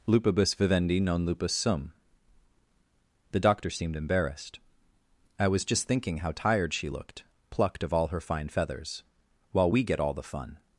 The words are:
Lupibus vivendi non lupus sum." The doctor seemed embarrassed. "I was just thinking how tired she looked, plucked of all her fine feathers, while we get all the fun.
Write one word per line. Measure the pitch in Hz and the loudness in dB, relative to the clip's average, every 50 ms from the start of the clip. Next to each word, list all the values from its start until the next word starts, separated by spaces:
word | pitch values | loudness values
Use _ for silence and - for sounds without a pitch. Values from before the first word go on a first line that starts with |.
| _ | _
Lupibus | - 107 117 113 107 90 101 98 - - | 4 4 4 4 4 4 4 2 2 2
vivendi | - 98 90 95 90 87 85 90 95 | 0 2 4 4 4 4 2 2 2
non | 98 92 87 87 85 | 2 2 2 0 0
lupus | 85 85 - 90 87 - | 0 -2 -2 -2 -4 -2
sum." | - - 120 95 73 69 73 - _ _ _ _ _ _ _ _ - _ _ _ _ _ _ _ _ _ _ _ _ _ _ _ _ _ _ | -2 0 0 0 -2 -4 -10 -14 _ _ _ _ _ _ _ _ -20 _ _ _ _ _ _ _ _ _ _ _ _ _ _ _ _ _ _
The | - 98 | -4 2
doctor | 90 104 104 - - 87 | 4 4 2 2 -2 -8
seemed | - - - 82 80 | -6 -4 -4 -4 -4
embarrassed. | 76 78 78 92 95 85 69 71 - - - - - _ _ _ _ _ _ _ _ _ _ _ _ _ _ _ - | -4 -2 0 2 2 2 0 -4 -8 -14 -16 -18 -20 _ _ _ _ _ _ _ _ _ _ _ _ _ _ _ 0
"I | 104 | 2
was | 95 95 95 - | 2 2 0 0
just | - 117 - - | 0 -2 -2 0
thinking | - 127 131 - 101 85 | 0 -2 -2 0 -2 -4
how | 76 85 82 | -2 -4 -6
tired | 78 - - 107 113 104 87 78 - | -6 -2 0 2 2 2 0 -2 -4
she | - - | -6 -6
looked, | 73 - - - - - - - _ _ _ _ _ | -6 -8 -8 -10 -14 -18 -20 -20 _ _ _ _ _
plucked | - - 107 92 _ - 87 | 0 0 0 0 _ -6 -4
of | 78 85 | 0 2
all | 82 82 80 | 2 2 0
her | 92 82 | -2 -6
fine | - - 85 78 76 73 | -4 -4 -4 -4 -4 -4
feathers, | - 95 82 76 67 - 78 - - - _ _ _ _ _ _ _ _ _ _ | -2 -2 -2 -2 -4 -10 -10 -12 -14 -14 _ _ _ _ _ _ _ _ _ _
while | - 95 92 87 | 2 2 4 4
we | 104 127 | 4 2
get | 123 101 82 73 | 2 0 0 0
all | 73 73 | 0 -2
the | 69 69 | -2 -6
fun. | 73 - - 76 65 58 73 - _ _ _ | -10 -8 -8 -8 -8 -10 -14 -18 _ _ _